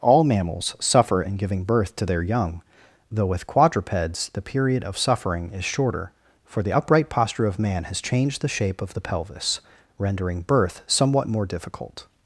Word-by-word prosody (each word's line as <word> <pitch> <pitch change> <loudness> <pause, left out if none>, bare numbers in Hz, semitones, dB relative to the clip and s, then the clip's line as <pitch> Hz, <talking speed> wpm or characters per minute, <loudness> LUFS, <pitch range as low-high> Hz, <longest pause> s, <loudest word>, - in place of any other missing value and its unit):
All 160 - +8
mammals 95 - 0
suffer 95 - +5
in 95 +2 -5
giving 100 -2 -3
birth 110 -1 +1
to 110 - -2
their 85 -3 0
young, 85 -5 -2 0.5
though 110 -3 0
with 95 -1 -3
quadrupeds 85 +1 +2
the 100 - -6
period 130 +3 0
of 100 -1 -8
suffering 95 -9 0
is 95 -2 -8
shorter, 95 -2 -1 0.3
for 110 - -4
the 100 - -2
upright 155 +2 +4
posture 115 -1 0
of 105 -1 -2
man 95 -5 -1
has 95 +2 -5
changed 135 +2 0
the 150 - 0
shape 100 -8 -2
of 100 - -8
the - - -5
pelvis, - - -3 0.4
rendering 95 -3 -3
birth 85 - +1
somewhat 135 0 +4
more 110 -2 -1
difficult. - - -10
100 Hz, 175 wpm, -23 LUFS, 90-120 Hz, 0.5 s, All